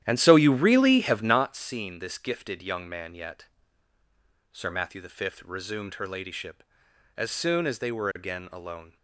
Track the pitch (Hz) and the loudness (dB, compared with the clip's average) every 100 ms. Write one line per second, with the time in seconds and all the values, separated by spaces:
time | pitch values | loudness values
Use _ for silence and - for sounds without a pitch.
0 | - 120 - 160 147 131 185 254 262 262 | -2 4 8 10 8 6 6 6 6 4
1 | - 110 110 123 135 - - 120 98 87 | 4 -2 4 2 2 -6 -10 -10 -10 -10
2 | 90 - - 120 - 90 92 90 87 87 | -12 -10 -8 -8 -8 -10 -6 -8 -8 -12
3 | 82 87 82 80 - _ _ _ _ _ | -12 -12 -14 -14 -20 _ _ _ _ _
4 | _ _ _ _ _ - 92 90 87 95 | _ _ _ _ _ -10 -8 -6 -8 -10
5 | 90 - 95 - - 92 92 107 101 - | -18 -8 -8 -8 -12 -12 -8 -10 -10 -10
6 | 98 95 92 - 87 - _ _ _ _ | -10 -10 -10 -12 -14 -16 _ _ _ _
7 | _ - 117 - 170 170 160 120 120 113 | _ -8 -6 -4 -2 0 -2 -4 -6 -4
8 | 101 - 92 90 90 92 87 85 82 _ | -4 -4 -8 -10 -10 -14 -12 -12 -14 _